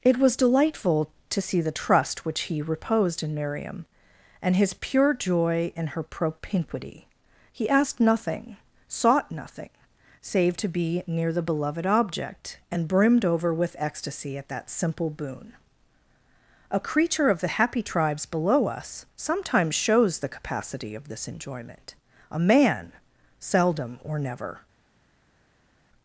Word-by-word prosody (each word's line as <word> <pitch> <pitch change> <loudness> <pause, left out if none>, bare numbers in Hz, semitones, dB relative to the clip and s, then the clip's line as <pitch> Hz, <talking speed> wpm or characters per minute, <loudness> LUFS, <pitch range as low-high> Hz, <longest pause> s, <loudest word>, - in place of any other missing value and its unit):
It 255 -1 +6
was 260 -2 +5
delightful 250 - +3 0.2
to 200 - 0
see 180 -1 0
the 160 -1 -2
trust 155 - +2
which 160 -1 -2
he 155 -3 -3
reposed 170 +4 0
in 155 -1 -4
Miriam, 150 +5 -6 0.6
and 180 0 +2
his 195 -1 +3
pure 275 +9 +3
joy 170 - 0
in 165 -1 -3
her 165 - -4
propinquity; 160 +3 -5 0.5
he 220 -4 -3
asked 275 -2 +3
nothing, 225 -1 +1 0.3
sought - - +3
nothing, - - -11 0.5
save 180 -3 +1
to 205 +1 -2
be 175 +1 -2
near 165 -1 -1
the 175 - 0
beloved 160 +1 -3
object, 210 -2 -1
and 170 -2 -2
brimmed 215 +4 +5
over 170 0 +1
with 175 +1 -2
ecstasy 145 -2 -6
at 140 - -12
that - - -8
simple 165 -2 -2
boon. 150 - -10 1.2
A - - +1
creature 310 -2 +2
of 185 -4 +2
the 180 - -2
happy 235 +2 +2
tribes 155 -6 -1
below 180 - +2
us - - -8
sometimes 305 - +1
shows 220 -6 +4
the - - -5
capacity 110 0 -7
of 145 +7 -14
this 110 - -7
enjoyment; 125 -4 -12 0.4
a 155 - -4
man, 225 +11 +5 0.4
seldom 165 - 0
or 155 0 -5
never. 130 -4 -7
175 Hz, 140 wpm, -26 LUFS, 155-220 Hz, 1.2 s, It